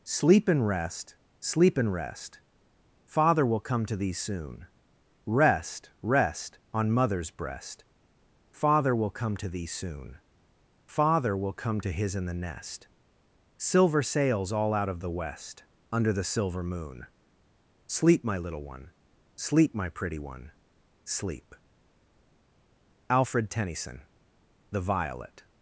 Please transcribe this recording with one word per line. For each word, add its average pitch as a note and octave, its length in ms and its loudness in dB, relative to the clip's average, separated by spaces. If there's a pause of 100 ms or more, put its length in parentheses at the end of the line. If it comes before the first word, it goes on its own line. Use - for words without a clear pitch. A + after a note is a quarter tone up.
Sleep G3+ 460 6
and C#3 180 4
rest, F2 500 -4 (240)
sleep F3+ 360 4
and A#2 140 2
rest, D#2+ 480 -6 (640)
Father D#3 420 4
will A2+ 140 2
come A#2 260 -2
to G#2 120 -4
thee F#2 160 -2
soon; E2+ 560 -8 (560)
Rest, G#2+ 680 2 (100)
rest, A2+ 560 0 (140)
on A2 180 0
mother's G#2 420 0
breast, - 520 -12 (680)
Father D3 460 2
will A2 140 0
come G#2+ 260 -4
to F#2+ 140 -6
thee F2 160 -6
soon; C#2+ 560 -10 (680)
Father D3+ 480 2
will G2 160 -2
come G#2+ 300 -4
to F#2+ 120 -4
his F#2 220 -2
in F#2+ 120 -2
the F2 80 -4
nest, - 540 -10 (680)
Silver D#3+ 460 2
sails A2+ 480 0
all G#2+ 200 0
out G2+ 180 0
of F2 100 -6
the F2 180 -4
west - 460 -10 (280)
Under A2 220 2
the F#2+ 100 0
silver F#2 380 -2
moon: E2 460 -8 (800)
Sleep, - 360 4
my G#2 140 -2
little E2+ 240 -6
one, C2+ 300 -14 (440)
sleep, - 380 2
my F#2 160 -4
pretty E2 300 -6
one, C2+ 340 -14 (520)
sleep. - 500 -8 (1500)
ALFRED B2+ 400 2
TENNYSON. D#2 560 -8 (640)
THE G2+ 120 -2
VIOLET. D#2+ 680 -4 (140)